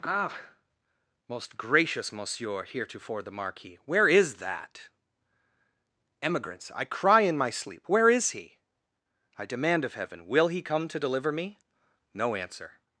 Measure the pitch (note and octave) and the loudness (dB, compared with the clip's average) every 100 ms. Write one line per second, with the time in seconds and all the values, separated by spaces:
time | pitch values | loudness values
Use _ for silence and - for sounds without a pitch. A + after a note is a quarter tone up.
0 | E3+ G3 G3 - - _ _ _ _ _ | -2 -2 -2 -6 -18 _ _ _ _ _
1 | _ _ - A#2+ - - A2+ D3+ D#3+ B2+ | _ _ -10 -10 -10 -12 2 4 4 -2
2 | - G#2+ G2+ - A2 G2 F2+ C3 A2 A2 | -6 -8 -8 -6 -4 -4 -4 -6 -8 -10
3 | - A2 G2 G2+ F#2+ - G2 F2 - F#3 | -6 -6 -6 -6 -6 -8 -18 -18 -2 2
4 | G3 F3+ E3+ G2+ F#2 F2 - - - _ | 6 6 4 -2 -8 -8 -10 -18 -20 _
5 | _ _ _ _ _ _ _ _ _ _ | _ _ _ _ _ _ _ _ _ _
6 | _ _ D3+ E3 G2+ F2+ - - B2+ - | _ _ -2 -2 -4 -12 -12 -8 -8 0
7 | F#3+ A3 G3 D3+ B2+ - - - - G#3+ | 6 6 6 2 -2 -4 -10 -14 0 6
8 | A3+ B3 - A2 E2 _ _ _ _ _ | 6 6 0 -4 -14 _ _ _ _ _
9 | _ _ _ - G#2 B2 D#3 E3+ C3 A2 | _ _ _ -12 -8 -2 0 2 0 -6
10 | F#2 F2 E2+ C3+ E3 F3 - D#3 E3 D#3 | -8 -10 2 4 4 2 -2 -2 -2 -4
11 | C#3+ C3 D3 D3+ F#3 G#3 _ _ _ _ | -2 0 0 -2 -6 -12 _ _ _ _
12 | _ G2 A#2+ G2+ F2+ - E2 _ _ _ | _ -2 0 0 -4 -10 -16 _ _ _